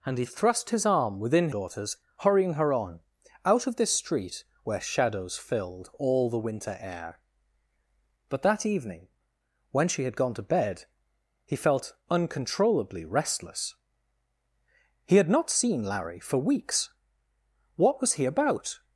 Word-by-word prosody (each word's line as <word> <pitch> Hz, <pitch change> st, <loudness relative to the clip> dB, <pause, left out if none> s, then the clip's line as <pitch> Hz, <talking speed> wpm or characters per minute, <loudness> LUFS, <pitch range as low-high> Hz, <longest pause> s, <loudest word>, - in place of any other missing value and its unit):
And 130 Hz, -2 st, -3 dB
he 125 Hz, -, -1 dB
thrust 235 Hz, -, +1 dB
his 230 Hz, -2 st, +1 dB
arm 120 Hz, -, +2 dB
within 160 Hz, +10 st, +3 dB
daughter's, 100 Hz, -3 st, -6 dB, 0.2 s
hurrying 195 Hz, -4 st, +4 dB
her 150 Hz, -2 st, +2 dB
on, 90 Hz, -9 st, -3 dB, 0.5 s
out 220 Hz, +7 st, +4 dB
of 255 Hz, -, -2 dB
this 230 Hz, -3 st, +2 dB
street 90 Hz, -3 st, -1 dB, 0.2 s
where -, -, -4 dB
shadows 100 Hz, -7 st, -1 dB
filled 90 Hz, 0 st, -6 dB
all 130 Hz, -3 st, +2 dB
the 120 Hz, -, -1 dB
winter 110 Hz, -2 st, -6 dB
air. 85 Hz, -3 st, -11 dB, 1.1 s
But 135 Hz, -, -4 dB
that 210 Hz, +3 st, +3 dB
evening 105 Hz, -, -4 dB, 0.6 s
when 145 Hz, +5 st, +2 dB
she 155 Hz, -6 st, -1 dB
had 130 Hz, -, -4 dB
gone 125 Hz, -2 st, 0 dB
to 115 Hz, -, -9 dB
bed 100 Hz, -, -1 dB, 0.6 s
he -, -, -3 dB
felt -, -, +1 dB, 0.2 s
uncontrollably 155 Hz, -, 0 dB
restless. 80 Hz, -, -2 dB, 1.3 s
He 185 Hz, -, +7 dB
had 200 Hz, -, +6 dB
not 320 Hz, +3 st, +3 dB
seen 225 Hz, -, +3 dB
Larry 95 Hz, -4 st, -5 dB
for 135 Hz, -, -1 dB
weeks. 280 Hz, -, +1 dB, 0.9 s
What 275 Hz, 0 st, +4 dB
was 255 Hz, -, +5 dB
he 135 Hz, -, -1 dB
about? 280 Hz, -, 0 dB
130 Hz, 140 wpm, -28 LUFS, -, 1.3 s, He